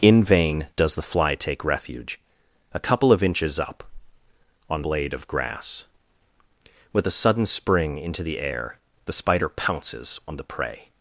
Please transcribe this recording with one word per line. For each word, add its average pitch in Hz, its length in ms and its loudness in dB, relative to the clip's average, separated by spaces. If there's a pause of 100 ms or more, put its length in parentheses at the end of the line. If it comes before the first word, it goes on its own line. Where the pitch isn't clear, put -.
In 110 220 8
vain 82 520 4
does 80 200 2
the - 80 -4
Fly 76 320 0
take - 280 -6
refuge 64 560 -6 (540)
a - 60 -6
couple 127 320 2
of 95 100 6
inches 85 380 0
up, - 240 -8 (880)
on 76 160 -4
blade 73 320 -4
of 67 160 -12
grass. 62 560 -6 (1080)
With 104 140 0
a 98 40 0
sudden 110 360 2
spring 80 520 0
into 82 240 -6
the 80 160 -6
air, 60 380 -8 (300)
the - 60 -4
Spider 85 360 0
pounces - 800 -6
on 78 80 -8
the - 80 -12
prey. - 440 -8 (120)